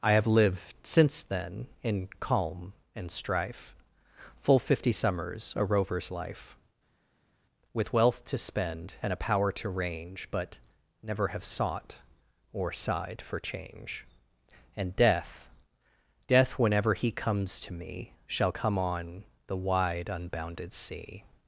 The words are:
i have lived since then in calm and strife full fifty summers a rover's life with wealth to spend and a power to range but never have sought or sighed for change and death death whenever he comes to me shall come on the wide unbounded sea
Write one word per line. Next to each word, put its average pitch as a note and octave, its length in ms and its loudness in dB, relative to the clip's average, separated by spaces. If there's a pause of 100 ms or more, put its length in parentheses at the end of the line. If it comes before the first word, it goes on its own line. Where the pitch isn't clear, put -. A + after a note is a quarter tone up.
i G#2+ 100 6
have A2 140 6
lived G#2+ 540 4
since - 400 4
then F#2 460 -6 (160)
in G2+ 260 -2 (100)
calm F2+ 540 -2 (220)
and F#2 160 -6
strife - 640 -4 (600)
full C#3 220 4
fifty B2+ 340 2
summers F2+ 640 2
a A2 80 0
rover's F#2+ 460 0
life F2 480 -10 (1160)
with A2 200 -2
wealth A#2+ 320 4
to - 140 -2
spend E2+ 640 -2
and G2 120 -2
a F2+ 40 -2
power G2+ 360 0
to - 160 -6
range F2+ 600 -6
but - 300 -4 (420)
never G#2 280 -2
have G2+ 160 -6
sought - 540 -2 (520)
or F#2 220 -2
sighed F#2 480 0
for - 180 -6
change - 680 -10 (680)
and F#2 220 -4
death G2+ 520 2 (800)
death B2+ 320 4
whenever G#2+ 360 4
he A#2 180 0
comes G2+ 480 0
to - 120 -6
me E2+ 420 -10 (120)
shall - 240 0
come G2+ 300 0
on F2+ 460 -4 (240)
the F#2+ 100 -4
wide F#2 500 0
unbounded E2+ 640 -6
sea - 520 -2 (240)